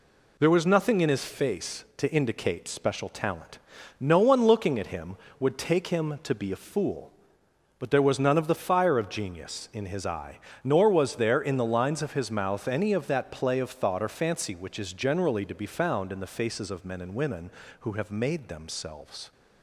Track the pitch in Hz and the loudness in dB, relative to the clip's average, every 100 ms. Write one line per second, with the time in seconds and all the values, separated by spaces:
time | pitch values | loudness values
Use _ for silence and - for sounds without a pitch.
0 | _ _ _ _ 151 175 165 196 - 208 | _ _ _ _ 6 6 6 4 4 4
1 | 160 135 - - 139 87 - - - - | 4 2 -2 -2 -2 -2 -8 -12 -16 -4
2 | 139 156 123 - - 85 - - 107 - | 0 2 0 0 -2 -2 -8 -4 -4 -2
3 | 98 - 107 87 - - _ - - _ | -10 -4 -4 -4 -12 -20 _ -20 -20 _
4 | 135 170 233 262 226 226 185 123 92 90 | 2 6 6 6 6 4 4 0 -4 -8
5 | 85 92 - - 131 127 - 175 180 170 | -10 -14 -18 -2 -2 -2 0 0 2 -2
6 | 156 143 - 107 98 95 - 208 160 78 | -2 -6 -6 -4 -4 -8 -4 -2 -2 -4
7 | - _ _ _ _ _ _ _ 127 139 | -12 _ _ _ _ _ _ _ 2 4
8 | 139 131 139 151 160 160 - 180 185 131 | 4 4 4 4 2 -2 2 4 4 2
9 | 101 - 98 85 71 - - 107 98 98 | 0 -6 -8 -8 -12 -14 -10 -10 -8 -6
10 | 92 82 71 - - - 131 156 214 175 | -6 -6 -10 -16 -20 -10 2 4 6 6
11 | 139 - 110 135 139 135 117 117 131 156 | 2 2 2 2 0 0 2 2 2 -2
12 | 151 147 110 110 98 101 - 131 214 190 | -4 -4 -4 -2 -2 -2 -2 -2 0 0
13 | 143 135 - - 131 131 127 - 107 92 | 0 -2 -2 -2 0 0 -2 -2 -2 0
14 | 110 - 165 165 - 87 95 - 95 92 | -4 -2 -2 -2 -6 -8 -10 -8 -10 -4
15 | 127 165 175 107 101 92 101 - 170 117 | -2 2 0 0 -4 -8 -8 -4 -2 -2
16 | 95 95 95 - 117 - 98 92 92 92 | -4 -8 -8 -4 -4 -4 -8 -8 -8 -8
17 | 90 104 151 92 87 - - - 117 104 | -8 -4 -4 -6 -10 -16 -20 -10 -6 -6
18 | 101 104 127 165 117 80 80 - 80 76 | -6 -2 -2 -4 -8 -12 -10 -10 -10 -12
19 | 78 - - _ _ _ | -16 -16 -18 _ _ _